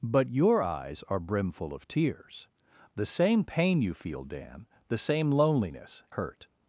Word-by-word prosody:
"But 130 +2 +2
your 200 - +5
eyes 70 +2 -6
are 95 - 0
brimful 95 +1 -4
of - - -16
tears!" - - -3 0.5
"The 105 - -2
same 200 - +4
pain 170 -3 +2
you 90 -5 -1
feel, 70 - -9
Dan; 70 - -13 0.2
the 115 - -2
same 150 +6 +1
loneliness 140 - +1
hurt." - - -8
125 Hz, 155 wpm, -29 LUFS, 95-155 Hz, 0.5 s, your